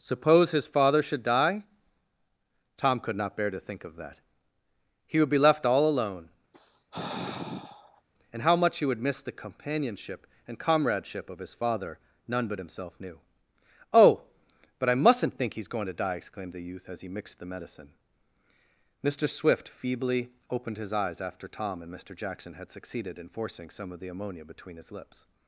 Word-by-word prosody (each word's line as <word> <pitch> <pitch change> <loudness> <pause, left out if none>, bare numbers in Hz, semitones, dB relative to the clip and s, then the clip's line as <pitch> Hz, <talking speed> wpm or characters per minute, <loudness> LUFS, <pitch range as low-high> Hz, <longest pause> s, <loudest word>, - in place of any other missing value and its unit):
Suppose 165 +2 +6
his 155 -5 +1
father 145 +1 +5
should 145 -3 -4
die? 130 - +3 1.1
Tom 130 -2 +2
could 110 -2 -5
not 100 -1 -4
bear 105 -1 -1
to 95 - -7
think - - -11
of - - -14
that. - - -13 0.9
He 155 - 0
would 155 -3 +5
be 145 - +4
left 150 +1 +6
all 130 +5 +5
alone, 100 - -1 2.0
and 115 - -8
how 170 +2 +6
much 175 0 +2
he 150 - 0
would 125 -4 -1
miss 140 +2 -2
the - - -11
companionship 145 -8 -6 0.2
and 120 -1 -10
comradeship 160 -2 0
of - - -11
his - - -11
father 115 -4 -3 0.3
none 120 0 -1
but 105 -1 -5
himself 90 0 -11
knew. 90 -4 -13 0.7
"Oh! - - +9 0.6
but 130 - 0
I 125 - +5
mustn't 240 - +5
think 125 -5 -3
he's 110 +2 -9
going 110 -2 -2
to 95 -3 -5
die!" 95 -2 -1
exclaimed 95 0 -11
the 90 -1 -10
youth, 90 +1 -12
as 90 - -11
he 95 - -12
mixed 100 +3 -10
the 90 +1 -10
medicine. 75 -5 -13 1.1
Mister 145 +1 0
Swift 155 - +1
feebly 125 -1 -3 0.2
opened 120 -3 -5
his 105 -2 -7
eyes 100 -5 -2
after - - -8
Tom 95 -5 -6
and 85 - -14
Mister 90 - -12
Jackson - - -9
had - - -14
succeeded - - -9
in 85 0 -13
forcing 95 -6 -8
some 95 0 -10
of 90 - -12
the 95 - -10
ammonia 90 -2 -9
between 85 +2 -16
his 80 - -17
lips. - - -15
115 Hz, 175 wpm, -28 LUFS, 95-140 Hz, 2.0 s, Oh